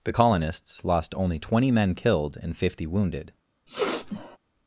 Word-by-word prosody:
The - - -3
colonists 95 -10 +2
lost 85 -3 +1
only 90 -4 -1
twenty 120 - +2
men 105 -6 +3
killed 75 -3 0
and 85 0 -7
fifty 90 -3 -3
wounded. 85 -6 -3
90 Hz, 130 wpm, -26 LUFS, 80-105 Hz, -, men